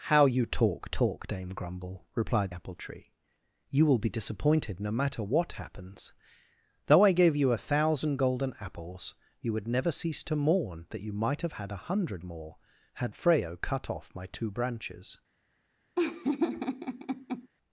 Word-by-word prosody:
"How 150 -2 +7
you 125 -3 +2
talk - - 0
talk, - - -1
Dame 95 -1 -6
Grumble!" 90 -1 -9
replied 105 -4 0
Apple 90 +1 -11
Tree. - - -12 0.6
"You 145 +3 +4
will 140 -5 +5
be 115 +1 -1
disappointed 110 - +2
no 105 0 -3
matter 130 +1 -1
what 150 - -1
happens! 95 +1 -5 0.7
Though 200 - +8
I 200 - +8
gave 175 -4 +5
you 135 -4 +3
a 115 - 0
thousand 150 -1 +3
golden 130 -1 0
apples, 90 -2 -5 0.3
you 115 - -2
would 110 0 -4
never 130 +8 +1
cease 160 +2 +6
to 155 - -1
mourn 145 - 0
that - - -7
you 105 0 -7
might 115 - -1
have 170 -9 -4
had 100 0 -7
a 100 - -7
hundred 170 - -2
more 80 -3 -11 0.4
had 120 -4 -4
Freyo 90 - +2
cut - - -3
off - - -7
my 90 0 -10
two 110 +2 -3
branches. 120 +1 -4
115 Hz, 155 wpm, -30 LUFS, 95-145 Hz, 0.7 s, Though